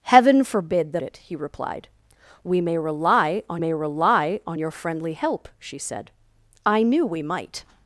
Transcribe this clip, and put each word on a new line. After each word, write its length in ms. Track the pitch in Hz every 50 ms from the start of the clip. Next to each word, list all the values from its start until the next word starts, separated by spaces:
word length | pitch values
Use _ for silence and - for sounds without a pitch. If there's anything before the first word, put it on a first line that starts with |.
| _
"Heaven 400 | - 247 254 240 277 269 269 262
forbid 480 | - - 208 170 160 180 175 156 156 139
that 80 | 170
it!" 160 | 131 - - -
he 180 | - - 175
replied. 520 | 147 151 147 - - - - - - - _ _ _ _ _ _ _ _ - - _ _
"We 160 | 180 180 180
may 180 | 175 170 165 165
rely 640 | 156 156 151 151 160 170 226 240 170 151 175 214 - -
on 140 | 170
may 180 | 170 165 165 160
rely 640 | 156 156 151 147 156 165 196 240 196 151 156 196 220 _
on 140 | - 170
your 140 | 160 156 160
friendly 420 | 156 - - 170 165 160 160 165 156
help?" 340 | - - 320 262 - _ - _ _
she 200 | - - - 139
said. 320 | - - - 104 - - _ _ _ _ _ _ _ _ _ _ _
"I 180 | 208 208 220 226
knew 220 | 233 262 330 330
we 180 | 202 165 160 147
might!" 400 | 151 180 165 98 - - - - _ _ _ _